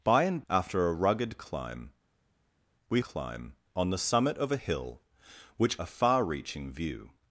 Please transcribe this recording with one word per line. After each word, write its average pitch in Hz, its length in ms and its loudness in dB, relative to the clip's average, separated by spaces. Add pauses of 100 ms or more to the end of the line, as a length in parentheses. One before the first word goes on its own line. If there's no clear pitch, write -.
By 123 200 6
and 180 260 0
after 90 380 2
a 85 60 2
rugged 104 440 0
climb, 60 540 -10 (1000)
we 117 100 2
climb 60 540 -6 (200)
on 92 160 2
the 92 80 0
summit 123 400 2
of 139 140 -2
a 143 40 0
hill 65 460 -4 (560)
which 113 220 2
a 85 80 -6
far 123 400 2
reaching 69 460 -6
view. 65 400 -6 (200)